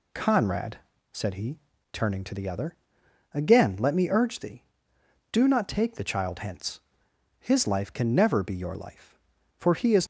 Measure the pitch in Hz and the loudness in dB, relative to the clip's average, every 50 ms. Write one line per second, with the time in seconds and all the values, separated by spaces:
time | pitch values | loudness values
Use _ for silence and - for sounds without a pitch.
0 | _ _ _ - - 220 220 185 117 98 90 90 107 110 - - _ _ _ _ | _ _ _ -2 0 2 4 4 2 2 -2 -2 -4 -6 -8 -12 _ _ _ _
1 | _ _ _ - - 104 92 92 104 120 156 - _ _ _ _ _ _ - - | _ _ _ -4 -4 -4 -4 -4 -6 -8 -8 -10 _ _ _ _ _ _ -6 -2
2 | 113 107 98 95 92 - 107 98 98 95 90 95 127 170 _ _ _ _ _ _ | -2 -2 -2 -4 -6 -8 -8 -6 -6 -6 -4 -4 -6 -8 _ _ _ _ _ _
3 | _ _ _ _ _ _ - 147 151 156 226 247 185 107 92 90 110 139 147 185 | _ _ _ _ _ _ -6 -4 4 6 6 6 6 4 0 0 0 0 2 0
4 | 185 - - 220 247 233 - - - 110 107 - _ _ _ _ _ _ _ _ | 0 2 0 0 0 -2 -4 -10 -12 -12 -14 -16 _ _ _ _ _ _ _ _
5 | _ _ _ _ _ _ - 220 254 269 269 240 208 - - 208 220 233 - - | _ _ _ _ _ _ 0 2 2 4 2 2 0 -2 -2 -2 -2 -2 -2 -8
6 | 101 - - 101 95 92 90 - 101 98 90 - - - - - _ _ _ _ | -8 -4 -4 -4 -4 -4 -6 -8 -8 -10 -10 -8 -12 -12 -12 -12 _ _ _ _
7 | _ _ _ _ _ _ _ _ _ - 262 262 - - 98 98 98 - _ - | _ _ _ _ _ _ _ _ _ 0 0 2 2 2 0 0 -2 -4 _ -2
8 | 120 117 120 160 208 220 156 104 92 104 95 90 90 85 82 - 90 - - - | 0 2 4 4 4 4 2 0 0 -2 -6 -6 -6 -8 -8 -10 -12 -14 -16 -20
9 | - _ _ _ _ _ _ _ _ _ _ _ - 175 170 - - 233 220 190 | -20 _ _ _ _ _ _ _ _ _ _ _ 2 2 2 2 2 4 4 4
10 | 175 | 4